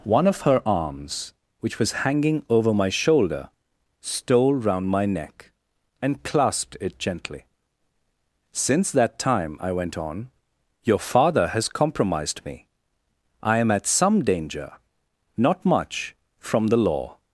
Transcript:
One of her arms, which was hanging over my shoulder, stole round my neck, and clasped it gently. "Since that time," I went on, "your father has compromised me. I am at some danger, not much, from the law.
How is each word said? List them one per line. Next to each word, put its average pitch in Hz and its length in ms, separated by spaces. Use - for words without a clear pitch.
One 120 240
of 190 140
her 135 240
arms, 76 680
which - 180
was - 260
hanging 147 460
over 113 240
my 95 160
shoulder, 95 600
stole 131 540
round 95 340
my 98 180
neck, 85 460
and 135 220
clasped - 560
it 98 180
gently. - 480
"Since 170 400
that 120 260
time," 85 420
I 92 120
went 90 260
on, 85 340
"your 104 160
father 131 480
has 110 200
compromised 92 760
me. 69 200
I 110 140
am 117 120
at 101 160
some 196 380
danger, 78 480
not 143 260
much, - 520
from 110 300
the 113 100
law. 76 420